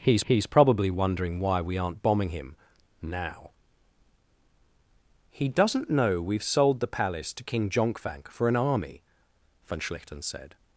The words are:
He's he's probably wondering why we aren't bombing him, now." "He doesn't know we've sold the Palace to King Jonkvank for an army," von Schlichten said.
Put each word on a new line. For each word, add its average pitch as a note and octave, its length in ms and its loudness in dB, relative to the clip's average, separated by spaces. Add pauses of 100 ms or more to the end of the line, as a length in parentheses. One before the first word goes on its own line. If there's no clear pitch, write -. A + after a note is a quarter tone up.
He's A#2 220 4
he's A2+ 200 2
probably A#2 440 6
wondering F2+ 520 0
why F#2+ 200 2
we F2+ 160 -4
aren't F2+ 240 -4
bombing G#2 280 2
him, D2+ 260 -10 (460)
now." E2 500 -8 (1800)
"He C#3 200 -4
doesn't G#3+ 400 0
know A2+ 320 2
we've G2+ 200 -2
sold C#3 380 2
the A#2+ 80 -2
Palace F2+ 460 -4
to - 100 -14
King G#2+ 260 -2
Jonkvank G2+ 600 -2
for - 180 -2
an A#2+ 80 2
army," B2 480 -2 (600)
von D#2+ 160 -6
Schlichten D2+ 420 -10
said. C2+ 320 -12 (220)